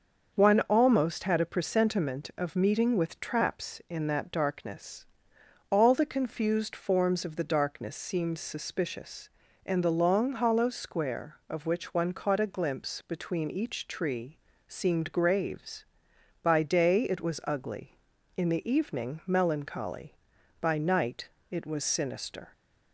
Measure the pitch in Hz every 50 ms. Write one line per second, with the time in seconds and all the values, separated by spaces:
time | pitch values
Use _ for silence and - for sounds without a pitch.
0 | _ _ _ _ _ _ _ - 196 208 208 214 - - 214 220 247 262 240 170
1 | 151 170 - - - 196 180 160 170 - - 185 165 - - 220 226 220 - 208
2 | 156 135 127 143 151 - _ - 180 165 - 185 185 208 214 226 233 240 247 196
3 | 165 - - _ - - - 233 202 - - - - - - - - _ 175 160
4 | 156 151 147 147 - - - 170 151 143 - - - 110 98 - - - - -
5 | - _ _ _ _ _ _ _ - - _ _ _ _ 196 202 220 240 262 -
6 | 302 302 - 277 262 233 - - 220 214 214 214 214 - - - - - 190 185
7 | 180 180 180 175 - 165 156 165 160 151 165 151 143 143 _ - 117 104 - -
8 | - - - 180 170 170 165 156 - - - 151 - - - - 180 - - -
9 | - - - - - - _ _ _ _ _ _ _ - 190 180 175 170 165 165
10 | 170 175 185 208 240 269 262 226 240 226 220 226 233 247 247 - - - - 170
11 | 151 135 117 - - 151 - _ _ _ 165 156 147 160 170 - - - - 175
12 | 170 175 180 - - 202 196 202 214 196 - 190 175 147 135 131 - - - -
13 | - - 170 160 - - 175 165 156 151 - 185 226 240 - - - - - -
14 | 180 147 127 117 117 139 160 _ _ _ _ _ _ _ - - - 185 170 165
15 | 160 - - 175 170 175 185 202 170 107 - - - - - - - _ _ _
16 | _ _ _ _ _ _ _ _ - 170 165 156 160 147 180 175 165 175 185 214
17 | 262 - 185 175 - 170 151 - - - 151 135 127 127 107 - - - _ _
18 | _ _ _ _ _ _ _ - 175 170 165 165 - - 254 302 302 - - 127
19 | 117 123 147 160 - - 185 185 185 170 156 147 143 - - - 110 90 - -
20 | 65 - _ _ _ _ _ _ _ _ _ _ - 165 156 151 151 170 185 180
21 | 131 120 - - - - _ _ _ _ - 170 - 170 156 147 - - - -
22 | 147 127 120 113 - - - - - - _ _ _ _ _ _ _ _